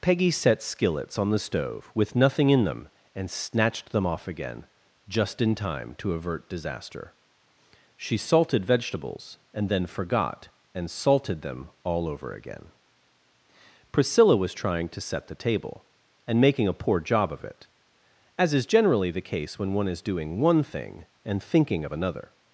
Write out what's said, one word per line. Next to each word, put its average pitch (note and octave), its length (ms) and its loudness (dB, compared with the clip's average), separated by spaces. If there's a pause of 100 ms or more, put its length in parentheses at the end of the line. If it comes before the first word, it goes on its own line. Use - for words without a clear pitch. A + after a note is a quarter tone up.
Peggy F3+ 300 2
set - 320 2
skillets - 560 -2
on G2+ 100 2
the G#2+ 80 4
stove C2+ 560 -4
with G#2+ 220 0
nothing C#3 340 4
in C3+ 140 6
them, A#1+ 260 -4 (240)
and F#2+ 160 -6
snatched - 640 -2
them G2+ 140 0
off E2 220 -2
again, C2 380 -10 (420)
just G2+ 340 -2
in A2 120 2
time D2 420 -6
to F#2+ 180 -4
avert E2 360 -6
disaster. - 640 -10 (840)
She - 220 -2
salted D3+ 480 2
vegetables F#2 720 -4 (160)
and G#2 160 -2
then F#2 160 0
forgot F#2 640 -4 (260)
and F2 160 -6
salted C3 520 0
them C2+ 280 -10 (140)
all E2+ 240 -2
over C2+ 260 -8
again. G1+ 380 -14 (1200)
Priscilla D3+ 460 6
was F#2 160 0
trying E2+ 360 -2
to - 120 -10
set - 260 -6
the D#2+ 80 -12
table, - 500 -4 (400)
and A#2 160 2
making C3 260 4
a F#2 140 -2
poor G2 180 2
job G2 320 0
of C#2+ 120 -12
it, - 240 -16 (720)
as F3 140 2
is C3 120 2
generally C#3+ 460 4
the F2 100 -4
case - 380 -6
when G2 140 -2
one G2+ 160 0
is F2 120 -6
doing E2+ 380 -4
one D#3+ 240 4
thing A#1+ 420 -10 (180)
and G2+ 200 -4
thinking A2 420 0
of C#2+ 80 -6
another. D#2+ 400 -6 (220)